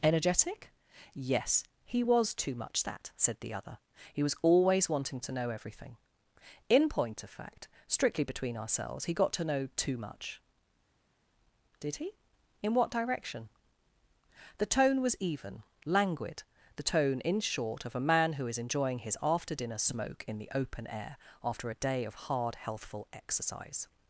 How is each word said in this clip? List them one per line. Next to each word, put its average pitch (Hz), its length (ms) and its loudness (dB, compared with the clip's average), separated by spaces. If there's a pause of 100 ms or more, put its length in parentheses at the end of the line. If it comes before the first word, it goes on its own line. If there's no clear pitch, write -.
"Energetic? 165 680 2 (420)
Yes. 127 500 0 (200)
He 240 200 0
was 240 320 4
too - 200 -4
much - 300 -4
that," - 320 -8
said - 260 0
the 110 120 -6
other. 104 260 -8 (340)
"He - 80 -2
was 147 220 2
always 185 460 6
wanting 139 320 -2
to - 100 -8
know 127 180 -2
everything. 110 480 -10 (720)
In 285 180 8
point 147 360 0
of - 80 -14
fact, - 360 -14 (200)
strictly - 360 2
between 120 340 -2
ourselves - 480 -4
he 170 100 -2
got 185 180 2
to 170 120 -4
know 139 300 -2
too 131 220 -2
much." - 420 -10 (1400)
"Did 147 160 -4
he? 370 180 -8 (480)
In 214 120 0
what 247 180 4
direction?" 233 580 -4 (1040)
The 208 100 2
tone 269 360 6
was 247 180 0
even, 135 440 -4 (200)
languid; 170 600 0 (340)
the - 60 -8
tone, 139 360 4
in 196 220 2
short, 117 420 -4
of 120 100 -8
a 127 140 0
man 165 260 4
who 135 140 -4
is 117 100 -4
enjoying 127 420 0
his 107 220 -6
after 160 320 0
dinner 117 240 -6
smoke - 480 -4
in 107 120 -4
the 107 160 -10
open 127 340 -2
air 107 300 -8 (260)
after 117 260 -4
a 110 120 -8
day 131 240 0
of 104 100 -6
hard 120 400 -2
healthful - 580 -8
exercise. - 760 -8 (220)